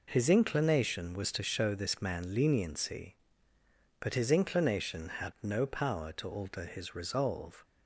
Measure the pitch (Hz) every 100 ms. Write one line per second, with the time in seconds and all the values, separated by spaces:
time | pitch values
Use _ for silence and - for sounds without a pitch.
0 | - 131 123 202 220 151 160 151 113 -
1 | 87 90 101 - 104 - 107 101 95 -
2 | 98 87 90 104 151 131 85 73 - -
3 | 82 _ _ _ _ _ _ _ _ _
4 | - 127 117 165 190 175 156 101 - 87
5 | 80 - 101 _ 104 104 135 - 143 90
6 | 78 - 92 104 95 - 87 - 85 87
7 | 85 127 135 76 80 - - _